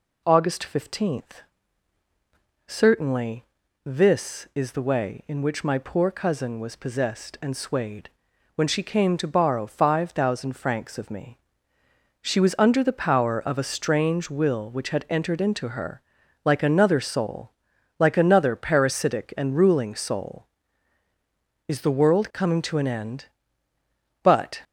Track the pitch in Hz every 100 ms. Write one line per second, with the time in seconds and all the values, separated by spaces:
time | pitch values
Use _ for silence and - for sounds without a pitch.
0 | _ _ - 165 170 - - 147 - -
1 | 208 127 _ - _ _ _ _ _ _
2 | _ _ _ _ _ _ _ - 220 220
3 | 143 127 117 117 _ _ _ _ 143 131
4 | 196 160 - - - 143 127 - 127 127
5 | 101 - - 143 143 151 151 135 - 175
6 | 185 185 185 151 123 117 113 - 139 123
7 | 123 110 - - 143 127 - 135 110 104
8 | - _ _ _ _ - 156 - 185 214
9 | 190 175 165 180 160 120 107 - 151 156
10 | 170 - 131 123 135 131 139 113 123 -
11 | 110 - 123 - _ _ _ _ _ _
12 | _ _ - 196 185 - 214 247 262 -
13 | - 131 117 117 - 135 135 - - 151
14 | 160 170 170 143 156 117 107 127 131 147
15 | - 160 160 165 202 208 120 120 85 -
16 | _ _ _ _ 151 147 147 160 208 147
17 | - 139 110 - - _ _ _ _ _
18 | 160 175 170 196 139 113 - 151 135 -
19 | 147 113 - - 139 139 190 160 107 107
20 | - 104 - - _ _ _ _ _ _
21 | _ _ _ _ _ _ - 139 156 135
22 | 151 180 208 - 190 165 156 160 139 117
23 | 107 131 - _ _ _ _ _ _ _
24 | _ _ 185 131 - - -